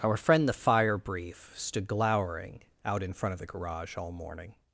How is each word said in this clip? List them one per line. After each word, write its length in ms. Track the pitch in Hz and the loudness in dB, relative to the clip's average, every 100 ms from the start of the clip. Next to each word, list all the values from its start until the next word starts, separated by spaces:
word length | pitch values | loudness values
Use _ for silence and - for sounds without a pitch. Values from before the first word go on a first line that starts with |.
Our 140 | 110 107 | 2 2
friend 320 | - 160 143 | 6 6 6
the 40 | |
fire 440 | - - 113 110 104 | 2 4 6 4 2
brief 560 | 101 92 87 - - - | -2 -6 -8 -14 -18 -10
stood 300 | - 113 101 | -6 -4 -2
glowering 760 | 104 110 110 90 82 98 - _ _ - | 0 2 2 0 -6 -10 -14 _ _ -4
out 160 | 101 | -2
in 100 | 95 | -4
front 220 | 87 104 | -4 -4
of 40 | 90 | -4
the 80 | 87 | -8
garage 520 | 92 87 82 85 - | -8 -6 -6 -6 -8
all 140 | 87 | -8
morning. 420 | 87 82 82 87 - _ | -10 -10 -12 -14 -18 _